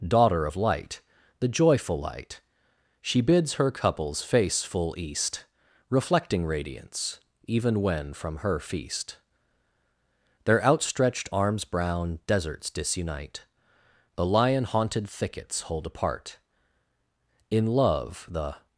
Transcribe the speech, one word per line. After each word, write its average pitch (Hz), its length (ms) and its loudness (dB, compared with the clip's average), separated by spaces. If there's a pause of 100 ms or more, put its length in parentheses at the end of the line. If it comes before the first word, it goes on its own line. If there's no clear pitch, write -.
Daughter 90 420 6
of 76 100 -2
light, 101 460 -2 (400)
the 127 80 0
joyful 123 500 4
light, - 420 -10 (600)
She - 200 2
bids 160 340 4
her 135 160 2
couples 80 520 -2
face 104 400 2
full 85 340 -2
East, - 480 -6 (440)
Reflecting 127 560 2
radiance, - 720 -6 (280)
even 113 340 2
when 76 320 0
from 80 240 -8
her 90 240 -2
feast - 560 -8 (1300)
Their 107 180 4
outstretched 131 680 0
arms 101 320 0
brown 87 600 -2
deserts 80 440 -2
disunite, 76 760 -6 (680)
The 87 100 2
lion 120 380 4
haunted 110 440 -2
thickets - 540 -6
hold 80 240 -6
apart. - 520 -6 (1120)
In 110 160 2
love 92 600 0
the 76 360 -6 (140)